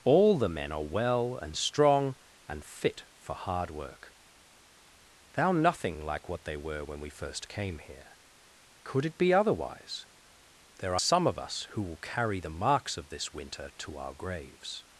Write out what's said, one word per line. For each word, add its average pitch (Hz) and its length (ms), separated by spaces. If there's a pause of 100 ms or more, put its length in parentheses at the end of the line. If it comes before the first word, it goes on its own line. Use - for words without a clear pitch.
All 185 340
the 110 120
men 76 220
are 76 120
well 120 580
and 78 140
strong 139 600 (320)
and 76 160
fit - 400 (140)
for - 180
hard 90 360
work 73 420 (1200)
thou 170 180
nothing 156 540
like 76 220
what 85 160
they 78 120
were 76 280
when 73 160
we 73 100
first - 380
came 95 320
here. - 380 (680)
Could 135 220
it 160 120
be 180 160
otherwise? 180 720 (720)
There 92 140
are 90 80
some 165 320
of 98 100
us - 340
who 107 100
will 85 160
carry 107 420
the 85 100
marks 110 480
of 76 120
this - 240
winter 71 360 (100)
to 73 180
our 67 160
graves. 78 720 (140)